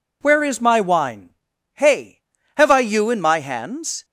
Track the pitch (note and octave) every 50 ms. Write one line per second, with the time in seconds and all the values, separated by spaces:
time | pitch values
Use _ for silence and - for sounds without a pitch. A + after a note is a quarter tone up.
0 | _ _ _ _ - C#4+ D4 D4+ D4 C#4+ B3 - A#3 A#3 A#3 A3+ G3+ F3 F3+ E3
1 | D3 B2+ A2+ G2+ F#2 E2+ _ _ _ _ _ _ _ _ _ - C4+ D4+ B3+ E3
2 | A#2 G2 _ _ _ _ _ _ _ _ _ - D4+ C#4+ C#4+ C4+ C4 G#3 G#3 G#3+
3 | G#3 A3+ A#3+ G#3 D#3+ D#3 D#3+ E3 C3 C#3+ C3 A2+ A2+ D#3 A#3+ D#4+ D#4+ - - -
4 | - _